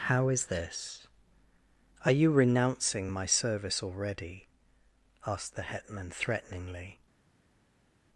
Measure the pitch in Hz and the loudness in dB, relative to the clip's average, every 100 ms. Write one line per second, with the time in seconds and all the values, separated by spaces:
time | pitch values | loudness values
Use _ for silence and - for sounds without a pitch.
0 | - 127 131 127 - 87 85 - - - | 2 2 2 0 -2 -4 -4 -10 -12 -14
1 | - _ _ _ _ _ _ _ _ _ | -20 _ _ _ _ _ _ _ _ _
2 | 127 139 160 143 123 123 127 127 - 107 | 2 6 6 8 6 6 4 2 -2 -2
3 | 95 95 95 - 120 107 98 - 95 92 | -4 -4 0 2 2 -2 -2 -4 -4 -4
4 | 101 98 85 92 - _ _ _ _ _ | -4 -4 -10 -14 -20 _ _ _ _ _
5 | _ _ - 98 - - 90 107 - 104 | _ _ -6 -6 -6 -10 -8 -8 -8 -10
6 | 90 - - 110 - 92 90 87 90 - | -10 -6 -2 -2 -4 -10 -10 -10 -14 -18
7 | _ _ _ _ _ _ _ _ _ _ | _ _ _ _ _ _ _ _ _ _
8 | _ | _